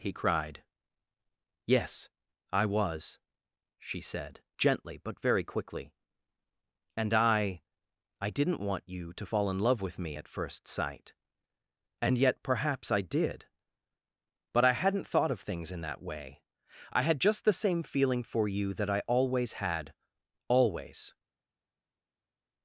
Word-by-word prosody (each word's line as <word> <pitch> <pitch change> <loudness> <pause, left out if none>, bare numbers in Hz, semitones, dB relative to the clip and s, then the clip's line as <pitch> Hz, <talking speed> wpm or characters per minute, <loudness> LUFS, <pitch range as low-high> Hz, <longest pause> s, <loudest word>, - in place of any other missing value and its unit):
he - - -4
cried. 75 -3 -1 1.0
"Yes, - - +3 0.4
I 100 +2 +3
was," 100 -7 -1 0.6
she - - -6
said, - - -6
gently - - +2
but - - -9
very - - +3
quickly. 75 +2 -7 1.0
"And 110 -1 0
I 105 -5 +4 0.6
I 100 - 0
didn't 145 +8 0
want 100 -2 -3
you 90 -2 -8
to 100 +2 -9
fall 105 -3 +1
in 95 - -2
love 120 +1 +3
with 95 -2 -6
me 80 -4 -5
at 75 - -12
first - - -5
sight. - - -3 0.9
And 125 +1 +3
yet 130 0 +4
perhaps 135 +2 0
I 100 - +3
did! 90 - -1 1.1
But 120 +1 +5
I 125 - +9
hadn't 195 +8 +1
thought 160 - +3
of 115 - -3
things 85 -4 -5
in 90 -2 -6
that 80 - -6
way. 75 -2 -10 0.5
I 120 - +4
had 160 +5 +3
just 210 0 +3
the 210 -4 +5
same 175 -6 +2
feeling 130 -3 +1
for 110 -2 0
you 100 0 -2
that 105 -1 -2
I 100 0 +2
always 125 0 +2
had 80 -6 -2 0.5
always! 125 -7 +1
105 Hz, 140 wpm, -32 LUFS, 90-130 Hz, 1.1 s, I